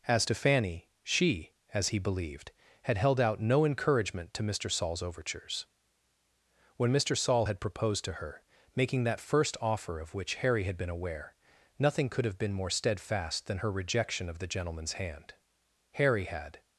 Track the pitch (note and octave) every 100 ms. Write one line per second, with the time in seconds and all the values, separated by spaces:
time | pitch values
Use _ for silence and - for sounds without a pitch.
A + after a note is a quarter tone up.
0 | - A#2 - A#2 C#3+ C#3 G2 E2+ _ _
1 | - - F3+ F#2 D#2 _ _ G#2 F#2+ G#2
2 | F#2+ F#2 D#2+ C#2 - _ _ _ - G2+
3 | C#3 C3 A2+ G#2 A2 C#3 D#3 C3+ - C3
4 | G#2 F#2 E2+ - G#2+ G2 G2+ - E2+ E2+
5 | F2 E2+ - E2 - - - _ _ _
6 | _ _ _ _ _ _ _ - A#2+ C#3
7 | - C3+ - B2 G#2 G2+ G#2 - A2+ G2+
8 | - F2+ D#2 - _ _ _ - C3 C3
9 | A#2 G#2+ - D3 D3+ - A2+ G#2+ - E2
10 | D#2+ G2 F2+ - C3 A2+ F#2+ F2+ F2 F2
11 | F2+ D#2 - _ _ _ _ - C#3+ D3+
12 | C3 - A#2+ F#2+ G#2+ G2 F#2 - A#2+ G2+
13 | - G#2 D#2+ - - F#2 A2 F#2+ F2+ A#2
14 | A2 - F2 E2 F2+ F#2+ F2 E2 D#2+ -
15 | F#2 D2 - - _ _ _ _ _ -
16 | C#3+ A2 F2+ E2 D#2 - _